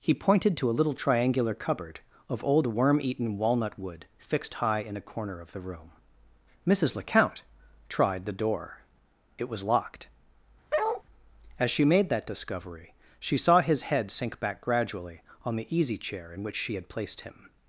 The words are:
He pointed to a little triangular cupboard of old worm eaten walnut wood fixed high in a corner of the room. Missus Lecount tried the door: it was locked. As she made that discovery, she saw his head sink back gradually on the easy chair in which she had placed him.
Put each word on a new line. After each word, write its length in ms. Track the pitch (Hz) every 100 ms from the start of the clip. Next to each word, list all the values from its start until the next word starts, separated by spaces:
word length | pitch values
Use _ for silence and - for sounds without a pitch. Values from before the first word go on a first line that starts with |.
He 120 | -
pointed 420 | 151 - 196 208 165
to 120 | 123
a 40 |
little 220 | 117 156
triangular 580 | 131 143 120 123 127 117
cupboard 460 | 104 - 151 82 82 _ _ -
of 160 | 117
old 220 | - 147
worm 340 | 131 110 135 147
eaten 380 | 139 123 117 101
walnut 400 | 110 123 107 -
wood 300 | 95 82 - _
fixed 380 | - 147 -
high 240 | - 117 107
in 180 | 107 101
a 100 | -
corner 320 | - 104 87
of 120 | 85
the 100 | 98
room. 300 | 92 85 80 - _ _ - _ _ _
Missus 300 | - 196 139
Lecount 480 | 104 - 220 160 - - - - - -
tried 380 | - 113 95
the 60 | 98
door: 500 | 95 110 95 82 - _ _ _ _ _ -
it 100 | 131
was 160 | 107
locked. 440 | 98 117 - - - _ _ _ _ - _ 605 440 480 - - - - - -
As 100 | 123
she 140 | -
made 260 | 147 180 185
that 160 | 113 -
discovery, 720 | 101 - 92 90 82 82 _ _ _
she 180 | - 135
saw 220 | - 175
his 220 | 147 143
head 280 | - 139 104
sink 300 | - 117 -
back 200 | 107 98
gradually 640 | - 120 113 98 87 82 _ -
on 100 | 123
the 140 | 113 113
easy 280 | 165 139 98
chair 360 | - 95 85
in 80 | 87
which 140 | 104 -
she 180 | -
had 140 | 98 85
placed 320 | - 104 -
him. 300 | - - - _